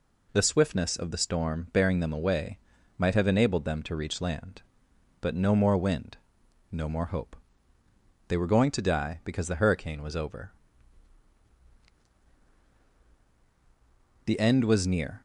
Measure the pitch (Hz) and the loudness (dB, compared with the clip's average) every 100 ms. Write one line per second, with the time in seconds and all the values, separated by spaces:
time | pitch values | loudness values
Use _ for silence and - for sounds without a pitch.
0 | _ _ _ 104 - - 90 - 85 - | _ _ _ 0 2 2 2 0 -4 -4
1 | 85 80 - 87 80 80 85 98 95 90 | -6 -6 -4 -2 -2 -4 0 2 4 2
2 | 82 78 90 85 95 95 _ _ _ - | 0 -2 0 0 -4 -12 _ _ _ -2
3 | 90 104 98 98 117 87 80 78 - 80 | 2 4 4 4 4 2 -2 -6 -6 -6
4 | 78 - 87 78 95 - _ _ _ _ | -6 -4 -4 -4 -10 -20 _ _ _ _
5 | _ _ 87 87 98 104 101 98 95 78 | _ _ -4 0 2 4 4 4 2 -2
6 | - - _ _ _ _ _ 82 78 80 | -4 -20 _ _ _ _ _ -6 -4 -4
7 | 82 85 - - _ _ _ _ _ _ | -4 -6 -8 -18 _ _ _ _ _ _
8 | _ _ _ 87 87 107 139 135 92 80 | _ _ _ -2 2 4 4 0 0 0
9 | 73 80 - 90 85 82 107 90 - 76 | -2 -8 -8 -6 -4 2 2 2 -4 -8
10 | 76 80 76 - 92 _ _ _ - - | -6 -6 -6 -8 -16 _ _ _ -20 -20
11 | - - _ _ _ _ - _ _ _ | -20 -20 _ _ _ _ -20 _ _ _
12 | _ _ _ _ _ _ _ _ _ _ | _ _ _ _ _ _ _ _ _ _
13 | _ _ _ _ _ _ _ _ _ _ | _ _ _ _ _ _ _ _ _ _
14 | _ _ - 110 110 131 113 107 92 90 | _ _ -2 2 4 4 4 2 2 -2
15 | 69 - | -4 -8